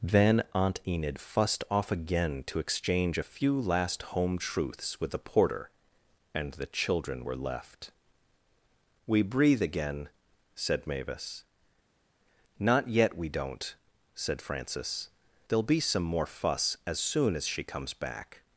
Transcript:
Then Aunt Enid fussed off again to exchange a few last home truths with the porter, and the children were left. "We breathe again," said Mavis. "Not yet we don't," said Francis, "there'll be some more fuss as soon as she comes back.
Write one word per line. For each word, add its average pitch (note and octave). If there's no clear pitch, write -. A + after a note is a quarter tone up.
Then G#2
Aunt F#2+
Enid D#2
fussed -
off G2+
again E2
to -
exchange F2
a E2
few C#3
last F2+
home F2+
truths -
with C2+
the -
porter, -
and D2
the C2+
children C#2
were C2
left. B1+
"We G#2+
breathe B2+
again," D2
said -
Mavis. C2+
"Not A#2+
yet A2+
we E2+
don't," C#2
said -
Francis, -
"there'll A2+
be D3+
some G2
more E2
fuss -
as E2
soon A#2+
as C#2
she -
comes C#2
back. -